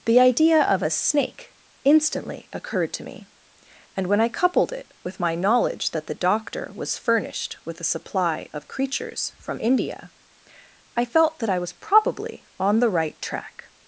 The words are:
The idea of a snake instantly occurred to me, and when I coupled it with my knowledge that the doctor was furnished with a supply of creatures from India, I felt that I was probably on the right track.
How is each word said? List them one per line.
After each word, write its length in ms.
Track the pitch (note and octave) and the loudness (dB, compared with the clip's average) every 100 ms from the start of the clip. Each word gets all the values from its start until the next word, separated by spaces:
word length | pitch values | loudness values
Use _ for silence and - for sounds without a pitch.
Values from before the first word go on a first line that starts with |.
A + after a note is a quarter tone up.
The 140 | - A#3+ | 4 6
idea 440 | B3+ B3 D#4+ D#4+ | 6 6 4 4
of 180 | - F#3+ | 4 2
a 80 | E3+ | 0
snake 640 | - - D4 - - - _ _ _ | -2 0 0 -2 -8 -20 _ _ _
instantly 680 | C4+ D#4 - - C#3+ - - | 4 4 4 -4 -8 -12 -10
occurred 400 | G#3 - G3+ D#3+ | -10 -4 -2 -2
to 100 | - | -4
me, 240 | D#3+ - G3+ _ _ _ _ - _ | -10 -12 -18 _ _ _ _ -20 _
and 120 | - F#3 | -4 0
when 120 | G3+ | 2
I 100 | A#3 | 2
coupled 420 | - F4+ - F3 | 0 0 2 0
it 200 | D#2+ - _ | -2 -12 _
with 160 | F3+ - | -10 -4
my 160 | F3 | -2
knowledge 560 | E3 F#3+ A#3+ F3 - - | 0 2 2 0 -2 -4
that 160 | E3 - | -4 -6
the 80 | |
doctor 560 | - F3+ G#3+ A3 - - | -2 0 0 -4 -10 -10
was 240 | G3 D3 - | -8 -8 -4
furnished 640 | - A3+ F3+ - - - | 0 0 -2 -8 -10 -10
with 140 | - E3 | -10 -8
a 40 | |
supply 680 | - D#3+ - F#3+ F3 D#3 - | -6 -6 -4 -2 0 -2 -8
of 160 | D3 - | -12 -10
creatures 680 | - F3+ - - - - - | -4 -4 -4 -8 -8 -10 -10
from 220 | - C#3 | -8 -2
India, 540 | A#3 B3+ C#3 - F3+ _ _ _ _ - - _ _ | 0 2 0 -6 -14 _ _ _ _ -20 -20 _ _
I 100 | - | -4
felt 360 | A#3+ D#4+ D#4+ - | 0 2 2 0
that 80 | A3 | -2
I 100 | F3+ | -2
was 140 | F3 | -4
probably 720 | - - G#4+ G#4 - - - _ - | -10 2 4 4 -4 -8 -10 _ -2
on 180 | F#3+ G#3+ | 2 4
the 100 | A#3 | 4
right 320 | F3+ D#3+ - | 2 -2 -6
track. 500 | - B2 - - - _ | -6 -6 -6 -18 -20 _